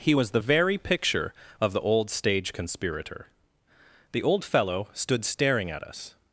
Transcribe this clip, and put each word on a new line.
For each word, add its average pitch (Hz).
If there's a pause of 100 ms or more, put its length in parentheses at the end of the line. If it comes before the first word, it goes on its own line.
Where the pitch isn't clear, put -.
He 151
was 131
the 120
very 156
picture 110 (260)
of 104
the 95
old 110
stage 98
conspirator. - (840)
The -
old 170
fellow 98
stood 120
staring 123
at 76
us. - (160)